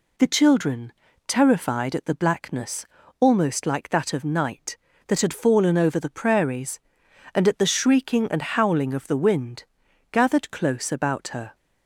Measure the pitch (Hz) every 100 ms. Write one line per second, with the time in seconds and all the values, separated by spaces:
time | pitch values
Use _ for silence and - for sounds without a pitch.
0 | _ _ 254 - 294 262 151 120 117 _
1 | _ _ - 233 277 208 - 120 127 165
2 | - 151 170 165 - 131 117 - - _
3 | _ _ 262 220 143 - 165 139 - 170
4 | - 143 151 165 135 - - - _ _
5 | - 202 196 - 233 220 185 170 165 160
6 | 151 - 226 220 143 127 131 - _ _
7 | _ _ - - 185 - 196 - 254 269
8 | - 233 220 160 - - 214 160 131 135
9 | - 139 190 175 120 123 - _ _ _
10 | _ 233 254 294 - - 156 123 - 139
11 | 143 135 - 123 113 _ _ _